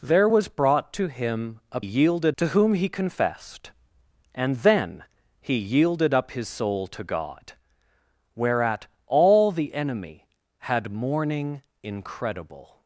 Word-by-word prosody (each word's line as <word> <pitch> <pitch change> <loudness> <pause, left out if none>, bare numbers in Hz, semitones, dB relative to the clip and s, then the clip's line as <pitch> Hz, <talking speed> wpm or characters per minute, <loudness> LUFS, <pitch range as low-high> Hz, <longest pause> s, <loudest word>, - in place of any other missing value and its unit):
There 185 +6 +5
was 215 -2 +4
brought 145 0 +1
to 195 -1 -2
him 115 -5 -5
a - - -5
yielded, 155 - +2
to 170 - 0
whom 210 +5 +4
he 195 0 0
confessed, 185 -2 -4 0.6
and 130 +1 -1
then 210 - +3 0.4
he 135 - -2
yielded 155 +9 +2
up 130 -1 +1
his 120 -4 -6
soul 100 -2 -3
to - - -11
God; - - -7 0.8
whereat 120 -2 -1 0.2
all 205 +9 +6
the 155 -5 -4
enemy 115 - -6 0.3
had 115 -3 -3
mourning 145 +5 -3 0.2
incredible. 100 -2 -9
140 Hz, 125 wpm, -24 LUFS, 115-170 Hz, 0.8 s, all